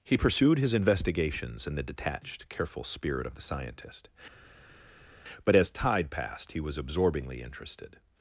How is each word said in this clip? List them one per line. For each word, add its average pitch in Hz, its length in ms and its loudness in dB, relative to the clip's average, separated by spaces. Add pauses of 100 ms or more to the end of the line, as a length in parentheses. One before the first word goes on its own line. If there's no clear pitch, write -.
He - 140 2
pursued 139 420 6
his 131 160 2
investigations 85 920 0
in 73 80 -4
the 69 80 -4
detached, - 680 -8
careful - 340 -6
spirit 65 420 -2
of 62 100 -8
the - 60 -10
scientist, - 680 -8 (1400)
but 101 100 6
as 92 160 8
tide 95 400 0
passed - 420 -8
he 82 80 -4
was 76 160 -4
absorbingly 71 680 0
interested. - 540 -12 (240)